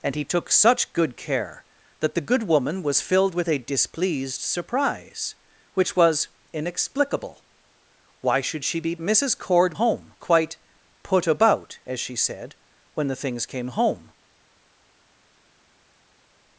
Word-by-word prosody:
And - - -2
he 150 -1 -3
took 175 +4 -2
such 235 +3 +6
good 160 -7 0
care, - - -5 0.3
that 155 - -1
the 170 -4 -2
good 250 -1 +2
woman 160 0 +1
was 145 -4 +2
filled 190 -1 +2
with 175 -1 -1
a 155 -4 +1
displeased 135 +1 -1
surprise 250 +11 -2 0.4
which 185 -2 0
was 165 -4 +4 0.2
inexplicable. 270 - -3 0.7
Why - - +1
should 155 -4 -4
she 165 - -1
be 165 0 -3
Missus 215 +9 +4
Cord 180 -1 +2
home 225 +7 -1
quite 165 -1 +1 0.5
"put 190 -3 +1
about," 210 +7 +2
as 130 -1 -5
she 125 - -6
said, - - -2 0.4
when 150 -2 -1
the 135 - -3
things 125 -4 -4
came 125 -1 -7
home. 125 - -1
165 Hz, 135 wpm, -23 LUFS, 145-190 Hz, 0.7 s, such